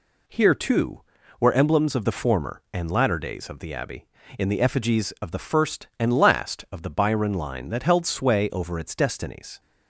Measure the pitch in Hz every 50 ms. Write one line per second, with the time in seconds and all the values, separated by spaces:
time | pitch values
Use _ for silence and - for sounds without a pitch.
0 | _ _ _ _ _ _ - - 226 190 151 - - - 254 190 78 62 50 -
1 | _ _ _ _ _ - - _ 117 120 - 131 147 151 160 151 156 147 - 127
2 | 98 120 - - - 123 110 87 73 57 50 - _ _ - 92 87 82 87 110
3 | 131 113 87 78 76 67 53 - - - 76 71 - 80 73 62 62 - 67 65
4 | - _ _ _ _ - - - 101 98 104 - 123 131 - 135 107 117 117 110
5 | 101 - - _ - 87 92 92 - - - 156 156 - - - - _ _ -
6 | 117 117 120 135 190 190 - - - - - - - _ - 85 82 87 78 -
7 | 101 107 110 107 107 104 101 90 76 69 65 64 62 73 104 123 - 170 175 180
8 | 170 - - - 131 131 110 101 104 101 - 92 85 85 87 82 80 - - -
9 | 147 131 - - - 71 52 - - - - - _ _ _ _ _